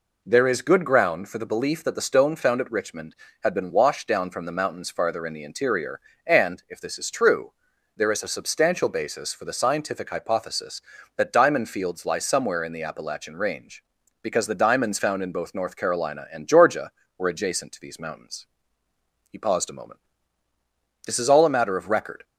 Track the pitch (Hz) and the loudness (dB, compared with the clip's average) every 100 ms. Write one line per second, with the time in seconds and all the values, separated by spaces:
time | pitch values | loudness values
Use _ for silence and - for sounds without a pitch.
0 | _ _ - 120 127 123 - 185 143 131 | _ _ 4 6 6 0 4 2 6 4
1 | 92 82 78 110 107 110 143 160 - - | 4 -2 -8 -10 -4 -2 -2 -2 -4 -6
2 | - 135 143 160 131 123 127 104 - 82 | 2 4 4 2 0 0 -2 -6 -6 -14
3 | 78 _ - _ 110 95 90 90 131 151 | -14 _ -20 _ -2 -2 0 4 4 2
4 | - 104 90 92 85 87 95 85 87 - | -2 -2 -2 -6 -8 -4 -4 -4 -10 -2
5 | 87 85 82 78 73 - 135 98 67 69 | -2 -2 -8 -10 -12 -4 -2 -2 -4 -10
6 | _ _ - 160 92 92 _ 90 85 - | _ _ 2 4 4 -4 _ -14 -12 -10
7 | - - 226 85 - _ _ _ _ - | -10 2 4 4 -2 _ _ _ _ -2
8 | 107 104 - - - - 160 180 120 87 | 0 0 -4 -8 -6 0 0 2 -2 -2
9 | 76 - 73 - 82 - 120 151 151 117 | -6 -8 -10 -10 -10 -2 0 0 -4 -10
10 | 104 85 - 110 - - - - - - | -8 -8 -2 -2 -2 -8 -8 -14 -16 -20
11 | - - 104 120 135 143 110 107 90 87 | -14 -4 2 4 4 2 -4 -4 -4 -4
12 | 87 82 - 139 120 87 82 82 78 - | -4 -2 0 0 0 -4 -4 -6 -8 -8
13 | 78 76 - 80 104 71 60 - _ _ | -8 -10 -12 -6 -6 -6 -14 -20 _ _
14 | _ _ 113 120 101 95 110 127 113 101 | _ _ -2 -2 0 2 4 4 0 0
15 | 110 98 92 87 85 101 90 - 98 87 | -2 -2 -4 -6 -6 -6 -8 -4 -4 -2
16 | 78 71 69 80 78 160 170 76 71 _ | -4 -6 -12 -14 6 8 8 6 -10 _
17 | _ _ 90 82 95 85 - - 71 - | _ _ -4 -2 -4 -4 -8 -18 -18 -12
18 | 82 60 57 - - _ _ _ _ _ | -12 -14 -16 -18 -18 _ _ _ _ _
19 | _ _ _ - 107 90 - 67 53 - | _ _ _ -6 0 0 -2 -10 -16 -20
20 | _ _ _ _ _ _ _ _ _ _ | _ _ _ _ _ _ _ _ _ _
21 | - 110 120 143 160 131 107 92 90 104 | -8 -2 6 6 6 4 0 -2 0 -2
22 | - - - | -2 -16 -20